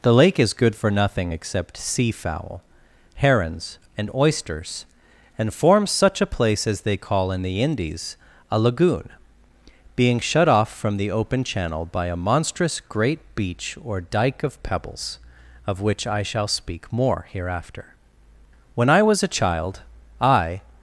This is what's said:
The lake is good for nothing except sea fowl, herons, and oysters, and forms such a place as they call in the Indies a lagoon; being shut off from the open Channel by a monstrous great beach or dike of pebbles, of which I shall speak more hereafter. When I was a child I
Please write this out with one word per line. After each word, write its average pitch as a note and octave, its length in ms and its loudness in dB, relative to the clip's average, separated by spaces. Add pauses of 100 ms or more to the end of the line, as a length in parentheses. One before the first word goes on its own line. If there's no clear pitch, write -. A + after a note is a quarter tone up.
The A#2+ 100 6
lake D#3 260 6
is A2+ 140 2
good A2+ 220 2
for - 140 -2
nothing G2+ 420 0
except - 440 -6
sea - 380 -2
fowl, E2+ 500 -8 (520)
herons, F#2+ 640 0 (180)
and G#2 180 -4
oysters, B2+ 720 -2 (520)
and A2 160 -2
forms G3 380 4
such - 300 2
a G3+ 60 2
place G#2+ 400 0
as G#2 140 -2
they G#2 140 0
call F#2+ 380 -2
in F#2 100 -4
the F#2 180 -2
Indies F#2+ 540 -4 (340)
a A2 120 0
lagoon; A#2+ 480 2 (880)
being B2 240 4
shut E3 260 2
off A2 260 4
from G#2 220 -4
the G2+ 160 -2
open A2+ 320 -2
Channel E2 420 -4
by F2 220 -4
a F2 80 -4
monstrous C3+ 640 -2
great B2 560 -4
beach - 480 -6
or A2 160 -6
dike A2 420 -2
of C#3+ 220 -6
pebbles, - 560 -8 (480)
of G2 140 -4
which G#2 260 -2
I G#2 160 -2
shall G#2 240 -2
speak - 460 -6
more A#2+ 400 0
hereafter. F2+ 540 -8 (880)
When A#2+ 140 2
I F3+ 140 6
was G#3+ 180 4
a F#3+ 140 -2
child F2 460 -2 (400)
I G2 400 2 (220)